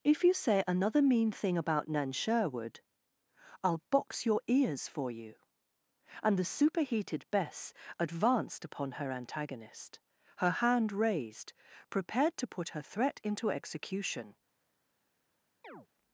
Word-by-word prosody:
If 300 Hz, +5 st, +4 dB
you 355 Hz, +1 st, +8 dB
say 215 Hz, -, +3 dB
another 190 Hz, +10 st, +3 dB
mean 230 Hz, -5 st, +5 dB
thing 185 Hz, -4 st, -1 dB
about 155 Hz, -2 st, 0 dB
Nan 145 Hz, -3 st, -1 dB
Sherwood 135 Hz, -, -1 dB, 0.8 s
I'll 170 Hz, -4 st, +1 dB
box 275 Hz, -3 st, +1 dB
your 215 Hz, -2 st, +3 dB
ears 245 Hz, -, +2 dB
for 135 Hz, -4 st, -4 dB
you!" 115 Hz, -2 st, -12 dB, 0.9 s
and 210 Hz, -3 st, +4 dB
the 185 Hz, -, +1 dB
superheated 260 Hz, -, +1 dB
Bess 200 Hz, -6 st, -2 dB, 0.3 s
advanced 170 Hz, +9 st, +1 dB
upon 140 Hz, -2 st, -6 dB
her 140 Hz, 0 st, -4 dB
antagonist, 130 Hz, -2 st, -8 dB, 0.4 s
her 180 Hz, -1 st, +2 dB
hand 240 Hz, -2 st, +3 dB
raised, 195 Hz, -, -2 dB, 0.4 s
prepared 255 Hz, -, +1 dB
to 250 Hz, -, -3 dB
put 175 Hz, -5 st, -6 dB
her 150 Hz, -, -7 dB
threat 235 Hz, -, -2 dB
into 210 Hz, +1 st, -1 dB
execution. 145 Hz, -, -5 dB
190 Hz, 125 wpm, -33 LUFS, 150-230 Hz, 0.9 s, you